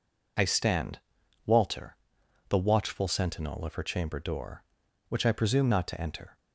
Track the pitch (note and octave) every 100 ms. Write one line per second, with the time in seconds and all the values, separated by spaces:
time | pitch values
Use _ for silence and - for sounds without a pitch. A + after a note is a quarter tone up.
0 | _ _ _ - G2 - A2 F2 A1 -
1 | _ _ _ _ - A2+ G2+ - - _
2 | _ _ _ _ _ G2 F#2+ G#2+ - -
3 | F#2+ - F#2 - D2+ - D#2+ - - F2+
4 | E2+ D2 F2 D2 G1+ - _ _ _ _
5 | _ A2 A#2+ G#2+ G#2+ C3+ C3 G2+ - -
6 | E2 - - _ _